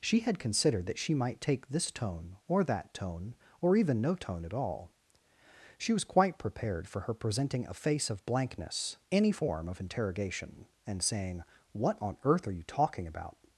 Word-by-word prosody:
She 225 Hz, +1 st, +4 dB
had 230 Hz, -7 st, 0 dB
considered 110 Hz, -, +3 dB
that -, -, -4 dB
she 160 Hz, -, +1 dB
might 125 Hz, -5 st, 0 dB
take 140 Hz, -3 st, -1 dB
this 160 Hz, +5 st, +1 dB
tone 90 Hz, -5 st, -7 dB
or 195 Hz, +3 st, +5 dB
that 120 Hz, -, -2 dB
tone 95 Hz, +4 st, -7 dB, 0.3 s
or 175 Hz, +2 st, +6 dB
even 140 Hz, -, +4 dB
no 175 Hz, +10 st, +3 dB
tone 90 Hz, -, -7 dB
at 85 Hz, -, -10 dB
all; -, -, -4 dB, 0.9 s
she 230 Hz, -, +1 dB
was 205 Hz, -, +2 dB
quite 185 Hz, -2 st, +5 dB
prepared -, -, -4 dB
for -, -, -6 dB
her -, -, -3 dB
presenting 120 Hz, +3 st, -1 dB
a -, -, -10 dB
face 150 Hz, -2 st, +1 dB
of 105 Hz, -4 st, -6 dB
blankness 125 Hz, +1 st, -2 dB
any 205 Hz, +2 st, +6 dB
form 80 Hz, -, -2 dB
of 90 Hz, +2 st, -9 dB
interrogation 95 Hz, 0 st, -4 dB, 0.2 s
and 95 Hz, -4 st, -5 dB
saying, 90 Hz, -4 st, 0 dB, 0.3 s
'What -, -, +1 dB
on -, -, -4 dB
earth 150 Hz, +1 st, +4 dB
are 100 Hz, -, -3 dB
you 85 Hz, -2 st, -8 dB
talking 140 Hz, -, 0 dB
about?' 80 Hz, -, -11 dB
120 Hz, 185 wpm, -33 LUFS, -, 0.9 s, or